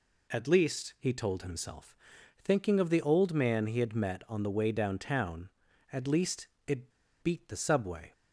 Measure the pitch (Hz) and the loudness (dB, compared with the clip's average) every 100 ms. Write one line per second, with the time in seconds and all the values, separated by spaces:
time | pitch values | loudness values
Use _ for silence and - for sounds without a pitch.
0 | _ _ _ 117 127 185 151 - - - | _ _ _ -6 4 4 4 -2 -10 -4
1 | 131 123 107 95 90 85 - 80 - _ | -4 -2 -2 -4 -6 -8 -10 -12 -18 _
2 | - - - _ - 196 202 196 175 165 | -20 -20 -20 _ 0 0 4 2 4 2
3 | 143 165 190 156 123 113 107 120 117 113 | 4 4 4 2 2 2 0 0 0 0
4 | 98 92 - 107 104 101 110 110 104 95 | -2 -2 -6 -4 -2 0 0 0 -2 -2
5 | - 139 104 82 92 _ _ _ _ - | -2 -2 -2 -6 -12 _ _ _ _ -8
6 | 131 156 180 - - _ - 135 127 _ | 0 0 0 -6 -12 _ -6 -6 -6 _
7 | _ _ 170 170 - 98 - 143 98 82 | _ _ -2 -2 -6 -8 2 2 2 -8
8 | 78 _ _ | -12 _ _